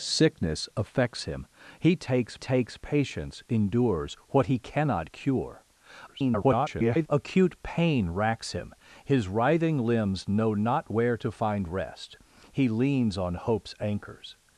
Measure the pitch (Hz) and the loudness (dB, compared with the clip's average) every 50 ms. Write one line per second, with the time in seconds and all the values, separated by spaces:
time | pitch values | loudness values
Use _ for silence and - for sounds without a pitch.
0 | - - - - 156 156 - - - 82 78 - - - _ - 101 - - - | -4 -4 2 4 4 4 4 2 -2 -2 0 -2 -6 -6 _ -6 -6 -2 0 0
1 | 123 117 - - - - 73 67 69 _ _ - - - - - - 160 180 - | 0 0 -2 -8 -8 -8 -8 -8 -10 _ _ -20 -20 -20 -14 2 4 4 4 4
2 | - - 135 127 117 - - - - - 131 127 123 - - - - - 147 147 | 0 0 0 0 0 -2 -8 -14 -4 0 0 0 0 -2 -6 -16 -8 -2 0 0
3 | 135 - - - 76 71 - - - - 120 110 104 98 92 120 123 117 92 78 | 0 0 -4 -8 -8 -8 -10 -14 -6 -2 0 0 2 2 2 2 2 2 2 0
4 | 73 - - - _ _ - 139 127 - 131 120 - - - 143 156 147 110 87 | -4 -6 -10 -16 _ _ 2 2 4 4 0 -2 -4 -4 -4 -2 0 0 0 -2
5 | 80 - - - - 139 131 110 69 62 - - _ _ _ _ _ - - - | -4 -8 -14 -6 -2 -2 0 0 -2 -6 -10 -18 _ _ _ _ _ -20 -20 -20
6 | - - - - 139 127 117 104 95 139 120 120 143 156 - - 117 117 117 165 | -20 -20 -6 -2 0 0 0 2 4 4 4 4 0 -2 -2 0 0 2 2 0
7 | 156 - 147 151 - - - 185 185 170 - _ - - - - 170 170 151 123 | 0 2 -2 -2 -2 0 2 4 4 4 2 _ -14 -8 -2 0 0 2 2 2
8 | 98 82 82 95 107 110 113 - - - - - - - - _ _ - - - | 0 0 0 0 0 0 0 -2 -6 -8 -8 -8 -8 -10 -18 _ _ -20 -20 -18
9 | - - 139 131 107 90 95 110 117 139 165 165 165 160 160 139 113 117 117 113 | -2 0 0 2 2 0 0 2 2 2 2 2 2 0 0 0 2 2 2 2
10 | 107 98 95 90 - - 98 107 110 113 107 101 107 117 127 156 - - 101 113 | 2 0 0 -2 -2 0 0 2 2 2 2 2 2 2 0 0 -2 -2 -2 0
11 | 117 120 120 110 - 117 - - 113 107 104 104 95 82 87 95 80 - - - | 2 0 0 -2 -4 -6 -4 -2 -2 -2 0 -2 -4 -4 -4 -4 -6 -6 -10 -16
12 | - - - - - _ _ - - - - 143 135 120 110 113 127 139 143 131 | -18 -20 -20 -20 -20 _ _ -20 -20 -8 -2 0 0 2 2 0 0 2 2 2
13 | 120 110 87 98 90 90 87 90 - - 113 98 _ - - - 107 107 104 101 | 0 0 0 -2 -4 -4 -4 -4 -2 -2 -2 -2 _ -10 -12 -6 -4 -4 -4 -4
14 | - - - - - - - _ _ _ _ | -6 -12 -18 -18 -20 -20 -20 _ _ _ _